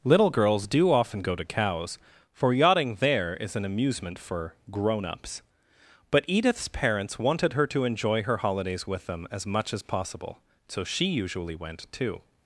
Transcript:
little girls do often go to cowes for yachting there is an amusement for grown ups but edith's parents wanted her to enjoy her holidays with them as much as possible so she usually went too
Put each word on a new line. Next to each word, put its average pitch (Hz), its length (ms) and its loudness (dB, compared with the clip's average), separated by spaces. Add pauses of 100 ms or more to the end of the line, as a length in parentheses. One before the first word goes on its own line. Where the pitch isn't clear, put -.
little 190 280 6
girls 104 340 4
do 160 260 4
often 117 300 2
go 90 140 -2
to 85 100 -8
cowes 90 540 -2 (340)
for 127 200 2
yachting 143 420 4
there 98 400 2
is 107 200 -8
an 101 100 -2
amusement 98 520 -2
for 85 380 -6 (160)
grown 101 340 0
ups - 380 -10 (680)
but 143 180 4
edith's 220 400 2
parents 104 520 -2
wanted 151 340 2
her 143 140 2
to 135 180 0
enjoy 110 380 0
her 117 140 0
holidays 95 500 -2
with 95 180 -4
them 85 240 -8
as 101 160 -8
much 104 280 -2
as 104 100 -6
possible - 560 -6 (280)
so - 160 -6
she - 220 -2
usually 92 480 -2
went 80 380 -10
too 95 300 -6 (240)